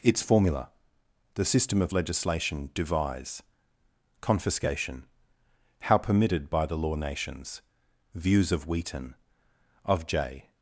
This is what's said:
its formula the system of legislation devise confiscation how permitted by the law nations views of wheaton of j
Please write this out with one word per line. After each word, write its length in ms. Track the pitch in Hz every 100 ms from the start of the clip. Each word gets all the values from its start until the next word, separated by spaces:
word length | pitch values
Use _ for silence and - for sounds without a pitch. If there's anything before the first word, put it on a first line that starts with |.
its 200 | 123 113
formula 460 | - 110 95 71 - _ _ _ _ _ _
the 100 | -
system 340 | 95 131 - 101
of 140 | 87
legislation 760 | 92 82 85 92 82 - 76 69 -
devise 680 | 80 82 73 64 67 - _ _ _ _ _ _ _ _
confiscation 840 | - 104 104 - - 71 - 65 - _ _ _ _ _ _ _
how 180 | - 107
permitted 540 | - 101 110 87 71
by 160 | 80 78
the 100 | 80
law 160 | 78
nations 680 | 76 73 71 - 67 67 - _ _ _ _ _
views 380 | 87 87 101 90
of 160 | 85 78
wheaton 480 | 85 - 71 64 - _ _ _ _ _ _
of 220 | - 92 82
j 440 | 80 65 67 _ _